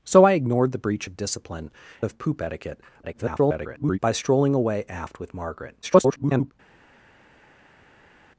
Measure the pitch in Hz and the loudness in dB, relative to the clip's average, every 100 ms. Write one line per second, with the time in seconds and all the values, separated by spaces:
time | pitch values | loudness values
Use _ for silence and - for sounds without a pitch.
0 | - 190 196 185 123 120 131 101 104 104 | 6 8 8 4 0 2 0 0 -4 -4
1 | - 92 101 - - 82 80 - - - | -8 -10 -10 -10 -10 -12 -12 -18 -20 -8
2 | 107 - 165 - 82 80 82 82 - _ | -8 -6 -6 -4 -8 -8 -10 -14 -20 _
3 | - - 85 85 139 80 - - 139 95 | -16 -8 -6 0 0 0 -8 -6 -4 0
4 | 113 110 - 135 139 139 113 104 - 95 | 0 -2 2 2 4 2 0 -4 -6 -10
5 | 80 - 87 90 82 76 80 _ - - | -10 -12 -14 -10 -10 -10 -16 _ 4 4
6 | 135 - 139 135 139 _ - - - - | 4 0 0 0 -2 _ -20 -20 -20 -20
7 | - _ _ _ _ _ _ - _ - | -20 _ _ _ _ _ _ -20 _ -20
8 | - - _ | -20 -20 _